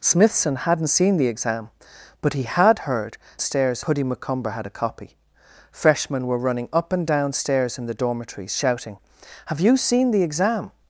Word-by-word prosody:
Smithson 180 -6 +5
hadn't 160 +4 0
seen 185 +6 +4
the 135 -5 +2
exam, 115 -1 -3 0.5
but 150 - 0
he 135 -2 -3
had 180 - +4
heard 115 -6 -4 0.2
stairs 130 -3 -1
Puddy 145 -4 -1
McCumber 130 -3 -4
had 110 -2 -7
a - - -11
copy... 115 +2 -7 0.6
Freshmen 140 -4 +1
were 125 -1 0
running 120 -1 -3
up 165 +2 0
and 175 -3 -1
down 145 -3 0
stairs 130 -3 -1
in 120 - -7
the 115 - -5
dormitories, 120 -5 -5
shouting, 120 -6 -2 0.5
"Have 155 +1 -5
you 235 +7 +6
seen 250 0 +2
the 205 -4 +3
exam?" 185 +7 -1
135 Hz, 170 wpm, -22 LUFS, 120-170 Hz, 0.6 s, you